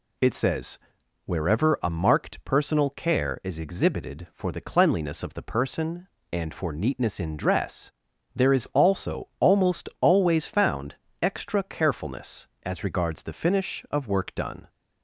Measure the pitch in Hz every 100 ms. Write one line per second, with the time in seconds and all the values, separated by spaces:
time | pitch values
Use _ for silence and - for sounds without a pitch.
0 | _ _ 127 - 101 71 62 - _ _
1 | _ _ - 85 80 113 156 151 85 82
2 | 95 151 - - - 139 - 151 143 -
3 | 165 127 71 65 95 82 80 87 170 113
4 | 67 71 85 _ 92 82 - 175 185 95
5 | 73 76 80 - - 113 135 - 160 170
6 | 185 _ _ - 80 - 87 76 107 -
7 | 117 - 82 76 101 180 - - - _
8 | _ _ _ - 135 135 - 135 175 190
9 | - 67 - _ 139 196 180 175 - _
10 | 135 196 175 160 - - 175 69 - -
11 | _ _ 190 - - 208 - - 156 -
12 | 76 60 - - - _ - 90 95 92
13 | 85 82 - - 165 202 190 - - 147
14 | 123 98 - - 57 - - _ _ _